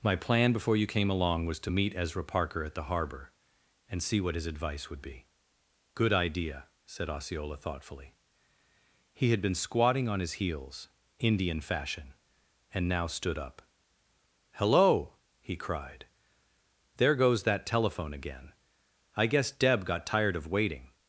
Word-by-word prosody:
My 105 -4 +3
plan 120 +5 +4
before 115 -1 +2
you 105 0 +2
came 100 -2 +1
along 85 -3 +1
was 80 -2 -4
to - - -5
meet 100 +2 +1
Ezra 85 -3 -3
Parker 80 - -2
at 75 - -9
the - - -6
Harbor, - - -4 0.6
and 90 - -5
see 100 +4 +1
what 90 -2 -2
his 85 -1 -4
advice 75 -2 -6
would 70 - -12
be." 70 -2 -14 0.7
"Good 115 -2 +3
idea," 85 -5 -1 0.2
said - - -7
Osceola 75 -1 -6
thoughtfully. 75 - -11 1.0
He 120 -3 +2
had 110 -4 +2
been 95 -3 0
squatting 120 +7 +3
on 100 -3 -1
his 85 - -3
heels, 75 -9 -5 0.3
Indian 95 -8 +1
fashion, 70 -2 -5 0.6
and 90 -2 0
now 85 -2 0
stood 85 - -3
up. - - -10 0.9
"Hello!" - - +5 0.3
he - - -7
cried. - - -7 0.9
"There 150 - +5
goes 125 -5 +4
that 100 -4 +1
telephone 110 -10 0
again. 70 - -12 0.6
I 110 - +5
guess 140 +3 +3
Deb 130 -7 +4
got 85 -2 -3
tired 105 -5 +2
of 80 - -9
waiting." 80 -10 -1
90 Hz, 155 wpm, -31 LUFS, 80-110 Hz, 1.0 s, Hello